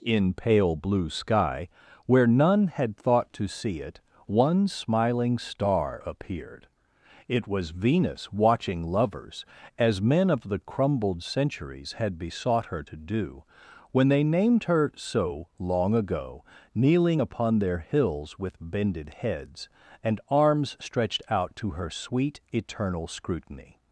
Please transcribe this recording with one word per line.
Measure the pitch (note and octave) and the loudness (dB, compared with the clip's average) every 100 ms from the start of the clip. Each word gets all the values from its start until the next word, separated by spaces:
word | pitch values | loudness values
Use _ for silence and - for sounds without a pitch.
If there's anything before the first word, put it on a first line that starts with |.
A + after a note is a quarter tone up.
In | A#2 A2+ F#2 | 2 2 2
pale | F#2 A#2 G#2+ F#2 | 0 4 6 6
blue | D#2 G2 G2+ E2 | 2 0 0 0
sky | - - A2 D#2 C2 - _ - - - | -6 0 2 2 -2 -10 _ -20 -14 4
where | B2+ | 6
none | A#2+ B2 D#3+ G#3 G3 | 8 6 6 4 2
had | - A#2+ G#2 | 0 -4 -2
thought | C3 A#2+ - | 2 2 2
to | - G2+ | -6 -6
see | - A#2 - | -4 -6 -6
it | C#2+ - _ _ - | -8 -14 _ _ -2
one | G#2 C3+ F3+ G3 | 2 4 4 0
smiling | - - A2+ A#2 A#2+ A#2+ A#2+ | -2 -2 0 2 0 0 -2
star | - - G2+ F#2 C#2+ A#1+ | -6 -4 0 0 -2 -6
appeared. | - D#2 - F2 A#1 A#1 _ _ _ _ _ - - | -10 -12 -10 -10 -10 -18 _ _ _ _ _ -20 -4
It | A#2+ G#2 | -4 -2
was | G2 E2 | -4 -4
Venus | E2+ A2+ F3 A#2 C2+ - | 0 2 2 0 -4 -10
watching | G2 A2+ A#2+ - F2 | 2 2 2 -2 -6
lovers, | E2 F#2+ A#2 - G#2 - - - - - | -2 0 0 -4 -16 -18 -20 -20 -20 0
as | A#2 F#2+ | 0 2
men | G#2+ D#3+ F#3+ | 2 4 2
of | C#3 G2+ | 0 -2
the | G2 | -6
crumbled | - - C3+ C#3 G2+ F2 | -6 -2 0 2 0 -2
centuries | - C3 C#3+ - C#2+ C2+ C#2 | -4 -2 -2 -4 -12 -12 -14
had | - A2 E2 | -4 -4 -4
besought | E2+ - B2+ A#2 - | -10 -6 -2 -2 -2
her | E2+ | -8
to | D2 D#2+ | -8 -14
do, | D#2 A2 E2 C2+ _ - - - _ | -4 -4 -4 -8 _ -20 -20 -20 _
when | B2+ C3+ | 2 4
they | C#3+ | 4
named | D3+ E3+ A3 A#3+ | 4 2 4 2
her | - E3 D3 - | 2 0 0 -4
so | - A#2 F2+ D2+ F2 _ | -4 -2 -2 -6 -12 _
long | F2+ F2+ F#2 | -2 0 2
ago, | A2+ G2 E2 C2 B1+ _ - _ | 2 0 -4 -6 -16 _ -20 _
kneeling | G#2+ C3+ F3 E3+ D#3+ | 0 4 4 4 2
upon | A#2+ - A2+ A2+ | -2 -2 0 2
their | F#2+ F2 | 2 -2
hills | - D3 A2+ D2 D2 - | -2 0 0 -2 -10 -8
with | F#2 - | -10 -8
bended | E2 G2+ G#2 E2 D2+ - | -8 -2 -2 -4 -10 -8
heads, | A#2 D#2 C2+ C#2 - _ - - | -6 -6 -10 -18 -20 _ -20 -6
and | A2+ G#2+ _ | -4 -4 _
arms | C#3 D3+ D3+ C#3 - | 2 4 2 -2 -8
stretched | - B2 A2 - - | -6 -2 -2 -4 -2
out | G#2 F2+ - | -2 -2 -6
to | G#2 | -8
her | D2+ E2+ | -6 -8
sweet | - - B2 C#3+ - _ | -8 -6 -2 -2 -6 _
eternal | A#2 - - G2 F2 E2 | -6 -6 -6 -4 -4 -8
scrutiny. | - - E2+ - C2+ - _ _ | -10 -6 -6 -8 -18 -18 _ _